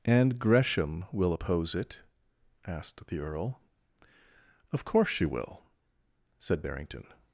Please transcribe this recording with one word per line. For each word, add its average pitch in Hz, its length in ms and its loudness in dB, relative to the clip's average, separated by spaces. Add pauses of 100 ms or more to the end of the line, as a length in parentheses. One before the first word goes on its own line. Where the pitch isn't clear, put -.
"And 123 360 4
Gresham 101 720 2
will 90 220 2
oppose 85 440 0
it?" - 280 -6 (640)
asked - 420 -12
the 82 120 -6
Earl. 78 420 -6 (1080)
"Of - 160 -6
course 220 240 2
she - 160 0
will," 64 380 -6 (760)
said 82 240 -2
Barrington. 69 460 -10 (280)